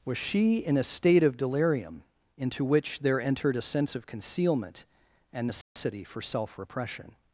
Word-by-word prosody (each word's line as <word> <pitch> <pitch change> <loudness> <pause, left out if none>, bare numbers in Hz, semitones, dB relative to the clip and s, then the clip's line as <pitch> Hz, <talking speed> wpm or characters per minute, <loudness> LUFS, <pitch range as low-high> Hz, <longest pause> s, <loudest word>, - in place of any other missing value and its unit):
Was 125 -1 -4
she 215 - +3
in 145 -9 +1
a 130 - +2
state 175 +6 +5
of 145 -6 +4
delirium 135 - 0 0.3
into 130 +2 -3
which 150 +1 +1
there 135 -2 +2
entered 135 0 0
a 120 - -2
sense 145 +4 -1
of 125 -3 -9
concealment 120 - -2 0.5
and 120 0 -4
necessity 105 -3 -4
for - - -12
self - - -4
repression? - - -8
135 Hz, 165 wpm, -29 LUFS, 120-150 Hz, 0.5 s, state